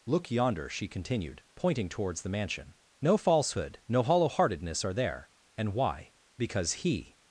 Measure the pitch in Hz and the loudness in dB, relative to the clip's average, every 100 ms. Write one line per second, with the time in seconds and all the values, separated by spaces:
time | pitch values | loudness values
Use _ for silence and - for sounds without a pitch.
0 | - 170 175 117 123 87 69 - 101 - | 2 0 2 2 2 0 -6 -6 -6 -6
1 | 85 123 76 71 _ - 180 123 90 - | -2 -2 -2 -8 _ -2 0 0 -2 -2
2 | 95 85 95 101 98 - - - _ _ | -4 -2 -4 -2 -2 -6 -10 -20 _ _
3 | 147 208 - 160 - 101 73 - - 120 | 2 4 4 4 4 -2 -6 -8 0 2
4 | 120 175 156 - 160 82 85 78 98 95 | 4 4 4 4 2 2 -4 -4 -2 -2
5 | 120 64 - _ _ - 107 101 123 73 | -2 -4 -12 _ _ -4 -2 0 -2 -2
6 | - _ _ - 117 101 85 - 180 101 | -14 _ _ -6 -2 0 -2 -2 0 -2
7 | - _ _ | -4 _ _